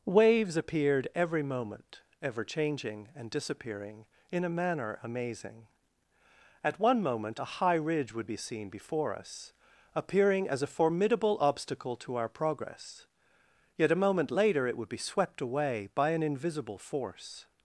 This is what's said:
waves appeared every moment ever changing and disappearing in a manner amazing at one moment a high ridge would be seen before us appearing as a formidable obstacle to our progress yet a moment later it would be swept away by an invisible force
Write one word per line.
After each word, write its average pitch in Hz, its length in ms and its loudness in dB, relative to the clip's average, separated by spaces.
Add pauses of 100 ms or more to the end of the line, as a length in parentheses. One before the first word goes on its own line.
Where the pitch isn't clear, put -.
waves 214 520 6
appeared 143 560 2
every 165 300 0
moment 123 560 -6 (240)
ever 117 200 -4
changing 131 720 -4
and 113 140 -12
disappearing 110 760 -6 (260)
in 180 120 -2
a 180 60 -2
manner 170 540 -2
amazing 117 640 -8 (960)
at 151 160 -2
one 226 240 4
moment 113 360 -2
a - 220 -8
high 180 160 6
ridge 151 400 0
would 113 140 -4
be 113 100 -4
seen 107 320 -8
before 117 460 -4
us - 380 -14 (420)
appearing 190 560 2
as 135 120 0
a 143 60 -2
formidable 202 720 2
obstacle 139 560 0
to 123 200 -6
our 117 120 0
progress - 800 -6 (720)
yet 156 120 4
a 165 60 6
moment 185 340 2
later 160 360 4
it 120 100 -2
would 117 140 -6
be 101 80 -6
swept - 420 -2
away 127 540 -2
by 143 160 4
an 165 120 2
invisible 147 540 -2
force - 680 -8 (180)